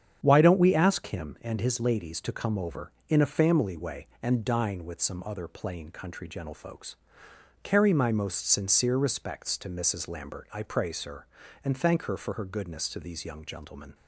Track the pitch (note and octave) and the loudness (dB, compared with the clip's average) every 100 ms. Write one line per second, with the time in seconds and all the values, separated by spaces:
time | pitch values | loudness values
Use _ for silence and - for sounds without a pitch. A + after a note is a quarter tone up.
0 | _ _ C#3+ C#3+ E3 F#3+ F3+ D#3 F#3 - | _ _ 6 8 10 8 6 6 4 2
1 | - F#2+ D2+ - A#2 A2 D#2+ - A#2+ A2 | -6 -6 -6 -8 -4 0 0 0 0 0
2 | D#2+ E2 - - A2+ G#2 F2 - - _ | -4 -8 -8 -4 -4 -2 -4 -6 -12 _
3 | _ D3+ C#3+ - D#3+ E3 G2+ E2 E2 C#2+ | _ 4 4 4 4 4 2 -4 -6 -8
4 | - _ A#2+ B2 G#2+ A#2 A2 F#2 E2+ E2+ | -14 _ 0 0 2 0 0 -4 -8 -6
5 | - F2+ G#2 F#2+ E2 - G2+ F2 D#2+ - | -6 -4 -6 -8 -8 -8 -8 -8 -10 -12
6 | F2 - E2 F2+ D#2 D#2 - - - - | -12 -10 -10 -10 -10 -12 -14 -14 -18 -18
7 | _ _ - - - _ - G3+ G#3 D#3+ | _ _ -20 -20 -20 _ 2 4 6 4
8 | A#2+ G#2+ G2+ - - - G2 - B2 C3 | 4 2 0 -4 0 0 2 2 2 2
9 | C#3 - G2 D#2 - - G2 F2 F2 F2 | 0 -2 -8 -10 -8 -8 -6 -4 -4 -4
10 | - E2 D2 D2 - G#2 G#2+ B2+ F#2 - | -8 -8 -10 -12 -10 -10 -2 -2 -2 -6
11 | E2+ C#2+ - - - - C3+ C3 E3+ E3+ | -10 -12 -18 -20 -20 -8 -4 0 2 2
12 | - F#2+ - G#2 F#2+ G#2 F2+ D#2+ - F#2 | 0 -4 -4 -6 -4 -6 -6 -6 -8 -8
13 | F2 E2+ E2 D#2 D#2+ D2+ D2+ D2 D2 - | -8 -10 -10 -10 -12 -12 -12 -14 -14 -18